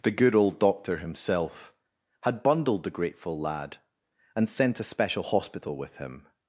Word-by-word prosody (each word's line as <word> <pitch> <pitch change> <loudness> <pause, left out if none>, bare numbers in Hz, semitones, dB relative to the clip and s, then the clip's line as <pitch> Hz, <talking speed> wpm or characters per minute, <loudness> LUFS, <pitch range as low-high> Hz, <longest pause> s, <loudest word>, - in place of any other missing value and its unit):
The 110 - +3
good 125 +4 +5
old 100 -3 +5
doctor 100 -3 +2
himself 80 -2 -3 0.5
had 115 - -1
bundled 135 - +2
the - - -4
grateful 85 -1 -5
lad 75 -2 -6 0.6
and 110 0 +2
sent 130 -3 +3
a - - -3
special - - +1
hospital 75 - -3
with 70 0 -11
him. 65 +2 -12
100 Hz, 155 wpm, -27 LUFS, 75-110 Hz, 0.6 s, good